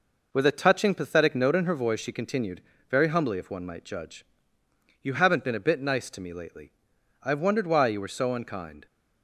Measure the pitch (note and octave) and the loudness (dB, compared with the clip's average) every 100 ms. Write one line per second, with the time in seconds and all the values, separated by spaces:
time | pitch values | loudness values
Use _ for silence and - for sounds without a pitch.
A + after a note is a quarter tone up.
0 | _ _ _ C3+ C#3 - F#3 F#3 G#3 F3 | _ _ _ 2 2 4 4 4 2 0
1 | C3+ D#3+ D3+ B2+ B2+ F3 F3 D#3 A#2 A2 | 2 4 4 4 2 2 0 0 0 -2
2 | - A2+ A2+ C#3 G#2 F2 _ _ _ C3 | -4 -8 -4 -4 -4 -8 _ _ _ 2
3 | D#3+ E3+ C#3 F#2+ - F#2+ F2+ E2+ - F#2 | 2 2 0 -4 -6 -8 -8 -12 -10 -10
4 | D#2 - _ _ _ _ _ _ _ _ | -10 -16 _ _ _ _ _ _ _ _
5 | C3+ B2+ F#3 D#3+ B2+ A2 G2 D#3 C#3 C3 | -8 2 4 4 0 0 0 0 0 -2
6 | - - F2+ F2 E2+ D#2 D2 _ _ _ | -4 -12 -10 -10 -12 -14 -20 _ _ _
7 | _ _ B2+ D3 F#3 G#3+ F3 D#3+ B2 G#2 | _ _ -4 0 0 0 2 4 4 2
8 | G2 - B2+ B2 A2+ G2+ D#2+ D2+ - _ | -6 -4 -2 -2 -6 -10 -10 -16 -20 _
9 | _ _ | _ _